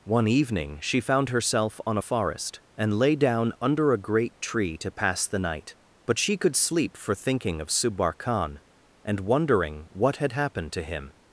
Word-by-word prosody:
One 110 +2 +2
evening 105 - +1
she 125 - +1
found 135 +2 +2
herself 115 -3 +1
on 110 -2 -1
a - - +1
forest, 100 - -2 0.2
and 105 -1 0
lay 140 +5 +5
down 115 -6 +2
under 145 +3 +3
a 120 - +3
great 110 +3 0
tree 95 -8 -2
to - - -6
pass - - 0
the - - -3
night. - - -5 0.3
But 120 -1 +1
she 205 - +3
could 185 -8 +1
sleep 165 +1 +3
for 105 - -2
thinking 95 -6 -2
of 75 - -11
Subbar 95 -8 +1
Khan, 90 -12 -3 0.4
and 105 -2 -2
wondering 95 - +1
what 130 +9 +1
had 145 -4 -1
happened 125 - -3
to 90 - -4
him. 75 -3 -9
115 Hz, 185 wpm, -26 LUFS, 95-130 Hz, 0.4 s, lay